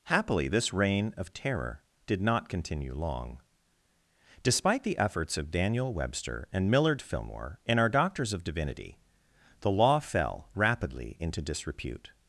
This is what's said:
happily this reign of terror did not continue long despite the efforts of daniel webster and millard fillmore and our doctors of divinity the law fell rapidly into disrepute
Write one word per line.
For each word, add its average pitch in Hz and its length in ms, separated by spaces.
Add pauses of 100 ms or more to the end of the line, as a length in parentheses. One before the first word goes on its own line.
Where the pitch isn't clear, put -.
happily 156 420
this 101 260
reign 98 440
of 95 160
terror 69 500 (240)
did 95 140
not 113 280
continue 76 440
long 64 480 (1000)
despite 196 420
the 202 140
efforts 90 400
of 78 140
daniel 110 420
webster 64 600
and 95 180
millard 147 300
fillmore - 640
and 117 140
our 113 100
doctors 139 440
of 90 100
divinity 76 540 (640)
the 104 80
law 117 300
fell 62 560
rapidly 80 640
into 82 220
disrepute 73 680 (160)